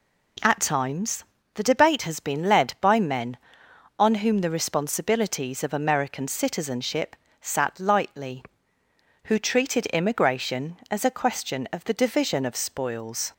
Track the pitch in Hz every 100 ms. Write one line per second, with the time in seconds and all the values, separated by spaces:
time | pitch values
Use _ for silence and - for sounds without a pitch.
0 | _ _ _ - 220 - - 143 131 151
1 | 220 - - _ _ - 214 254 311 302
2 | 170 156 - 143 180 202 127 - 190 226
3 | 170 131 120 123 _ - - - _ -
4 | 214 220 220 208 175 160 - 156 147 -
5 | 165 226 208 - 127 131 143 147 151 147
6 | 143 - 135 - 269 - 143 123 - 151
7 | 165 - _ _ - - 143 - 190 202
8 | - 143 135 131 - _ _ _ _ _
9 | _ _ - 220 - 247 269 247 - 165
10 | 185 240 147 127 - 127 151 175 - 208
11 | 262 - 254 - - 131 123 175 - 214
12 | 247 294 277 143 131 - - - 131 117
13 | 113 113 -